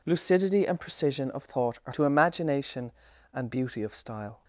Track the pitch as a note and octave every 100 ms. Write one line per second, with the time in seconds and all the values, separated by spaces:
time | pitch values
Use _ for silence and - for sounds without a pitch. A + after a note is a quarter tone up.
0 | - E3+ - F#3 F#3+ G3+ F3+ F3 - -
1 | D3 C3+ C3 C#3 - C3+ A#2+ - - A#2+
2 | C#3+ D3 E3+ - D#3+ C#3 C3+ C3 A#2+ _
3 | - - _ C3 A#2+ B2+ B2+ A#2+ G#2+ -
4 | - A2 G#2 A2